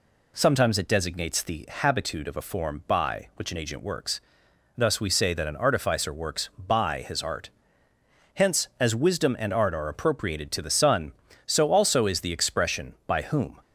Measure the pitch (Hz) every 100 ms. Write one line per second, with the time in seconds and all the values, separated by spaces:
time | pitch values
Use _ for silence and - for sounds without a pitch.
0 | _ _ _ - 160 135 120 104 90 104
1 | 90 87 82 - - 80 - - 143 123
2 | - 80 71 78 - 98 80 73 - 92
3 | 73 53 - - - 87 73 67 90 78
4 | - - _ _ _ _ _ - 117 -
5 | 101 - 95 85 76 73 131 117 98 80
6 | - 73 80 - - - 95 113 90 69
7 | - 80 80 73 - _ _ _ _ _
8 | _ _ _ - 196 - - _ 120 113
9 | 170 170 147 120 107 110 98 82 76 -
10 | 160 151 95 76 71 - 76 - 147 101
11 | 76 - _ - - - 151 185 202 135
12 | 104 87 87 85 - - 85 - 65 -
13 | - 85 - 151 78 64 _